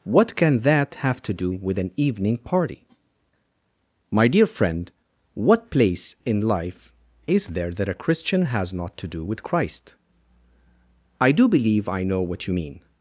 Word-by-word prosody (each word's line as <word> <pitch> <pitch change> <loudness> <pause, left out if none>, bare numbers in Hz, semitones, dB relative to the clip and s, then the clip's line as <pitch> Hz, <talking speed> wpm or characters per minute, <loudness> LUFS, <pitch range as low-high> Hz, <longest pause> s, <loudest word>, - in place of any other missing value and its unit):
What 220 +5 +4
can 150 -7 +4
that 145 +3 +2
have 130 -2 -2
to 110 - -3
do 90 0 -3
with 95 +1 -4
an 95 -1 -3
evening 115 -6 0
party?"" 170 +7 -2 1.3
My 110 +2 +5
dear 210 - +6
friend, 85 - -2 0.4
what 230 +2 +3
place 110 - +1
in 105 -3 0
life 90 -5 -3 0.4
is 195 +4 +2
there 85 -1 -4
that 100 +3 -4
a - - -1
Christian 165 - 0
has 95 - -2
not 85 -1 -8
to 95 - -9
do 80 -1 -9
with 105 +6 -6
Christ?"" - - -3 1.3
I 130 +1 +7
do 250 - +5
believe 105 - +2
I 95 0 -3
know 95 0 -1
what 90 +1 -5
you 95 - -3
mean." 80 -6 -5
105 Hz, 165 wpm, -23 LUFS, 90-145 Hz, 1.3 s, I